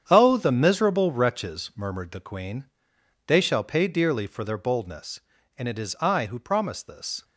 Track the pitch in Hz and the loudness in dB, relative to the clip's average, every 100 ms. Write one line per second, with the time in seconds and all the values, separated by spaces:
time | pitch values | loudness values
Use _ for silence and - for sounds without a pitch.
0 | - 190 247 254 170 123 160 196 214 190 | 6 8 8 4 2 4 4 4 0 2
1 | 185 123 123 - 92 80 - - 101 92 | 0 2 0 0 -10 -10 -12 -8 -6 -6
2 | 87 92 - 98 92 117 139 _ _ _ | -8 -12 -10 -10 -8 -10 -12 _ _ _
3 | _ _ - 165 - 123 101 156 190 165 | _ _ 2 2 4 -2 0 -2 0 0
4 | 165 120 101 - 104 107 123 123 92 80 | 0 0 -4 -6 -6 -4 -2 -2 -4 -12
5 | - - _ _ _ - 123 110 104 - | -14 -16 _ _ _ -8 -6 -6 -8 -2
6 | 170 185 107 120 - 208 202 - - - | 0 0 -4 -10 -2 -2 -2 -10 -16 -14
7 | - - _ | -12 -12 _